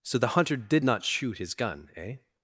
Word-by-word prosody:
"So 130 - 0
the 125 - +2
hunter 165 -4 +2
did 130 +6 +1
not 125 -5 +1
shoot 120 -8 -1
his 90 -2 -6
gun, 70 0 -6
eh?" 120 +7 -11
125 Hz, 220 wpm, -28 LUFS, 100-140 Hz, -, the